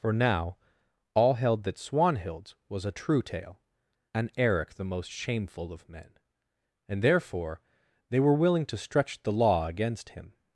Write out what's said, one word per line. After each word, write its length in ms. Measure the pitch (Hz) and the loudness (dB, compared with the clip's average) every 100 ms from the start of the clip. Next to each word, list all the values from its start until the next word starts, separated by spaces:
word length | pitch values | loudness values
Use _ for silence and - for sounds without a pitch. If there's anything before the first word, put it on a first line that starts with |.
For 100 | 113 | 0
now 460 | 110 123 90 85 - _ _ _ _ _ | 2 2 2 -2 -10 _ _ _ _ _
all 220 | 107 120 | 2 4
held 280 | 123 127 110 | 4 0 0
that 140 | 98 - | -2 -8
Swanhild's 760 | - 143 180 127 85 80 - _ _ | -4 0 2 0 -6 -10 -16 _ _
was 180 | 101 | -6
a 60 | 101 | -6
true 300 | - - 147 | -6 0 0
tale, 380 | - 87 90 92 _ _ _ _ _ | 0 -10 -10 -20 _ _ _ _ _
and 160 | 113 117 | -4 -4
Eric 380 | - 120 90 - | 0 2 2 -2
the 100 | - | -8
most 280 | 95 90 - | -6 -6 -6
shameful 600 | - - 117 98 - 85 | -10 -4 -4 -4 -8 -10
of 160 | 82 - | -10 -16
men, 300 | 82 - _ _ _ _ _ _ _ - | -18 -18 _ _ _ _ _ _ _ -8
and 160 | 101 | 2
therefore 580 | 120 175 - 92 82 - _ _ _ _ _ | 4 4 0 -8 -8 -10 _ _ _ _ _
they 100 | 123 | 2
were 140 | 143 | 4
willing 320 | 147 175 170 | 4 4 2
to 120 | 147 107 | -2 -8
stretch 440 | - 147 139 - | 0 0 0 -4
the 100 | 107 | -2
law 360 | 107 113 87 80 | 2 4 4 0
against 420 | 87 113 117 - | -2 -4 -4 -12
him. 240 | - 110 _ _ | -16 -18 _ _